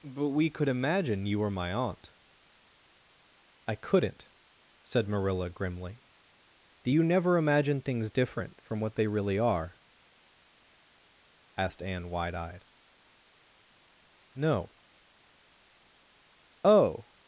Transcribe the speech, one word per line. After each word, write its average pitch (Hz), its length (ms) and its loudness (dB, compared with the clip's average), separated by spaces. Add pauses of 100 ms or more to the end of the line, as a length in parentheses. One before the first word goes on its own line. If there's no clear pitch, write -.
"But 143 260 -4
we 151 200 2
could 151 180 -2
imagine 127 580 -2
you 101 140 0
were 104 120 0
my 90 200 -4
aunt." 113 400 -4 (1600)
"I 110 80 -2
couldn't," - 540 -2 (520)
said 113 260 0
Marilla 95 420 0
grimly. 90 540 -8 (800)
"Do 123 80 -2
you 156 140 4
never 175 340 2
imagine 147 440 2
things 117 280 -2
different - 520 -2
from 110 180 -6
what 110 160 -4
they 110 120 2
really 101 300 0
are?" 92 400 0 (1800)
asked 95 260 -4
Anne 90 280 -8
wide 87 240 -4
eyed. 85 320 -12 (1700)
"No." 131 360 -2 (1900)
"Oh!" 170 460 6 (180)